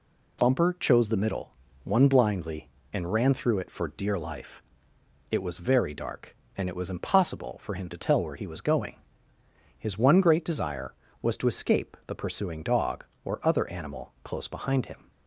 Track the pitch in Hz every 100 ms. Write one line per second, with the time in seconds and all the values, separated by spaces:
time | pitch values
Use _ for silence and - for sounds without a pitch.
0 | _ _ _ - 123 131 175 175 - 123
1 | 107 104 107 67 - _ _ - - 110
2 | 139 131 107 101 82 78 - _ _ 101
3 | 87 110 131 131 127 101 90 - 82 -
4 | 101 98 80 71 - - _ _ _ _
5 | _ _ _ 107 90 82 90 131 85 73
6 | 62 - - _ _ - 92 90 90 90
7 | - 190 180 - 60 - - 90 90 87
8 | - 139 82 71 92 80 - 151 - -
9 | _ _ _ _ _ _ _ _ 110 98
10 | 123 180 180 160 170 151 80 67 67 _
11 | _ _ 117 - 123 - - - - -
12 | - 101 98 - 95 80 78 120 67 64
13 | - _ - - 160 151 - 92 85 67
14 | - _ - - - 82 - 135 127 -
15 | - _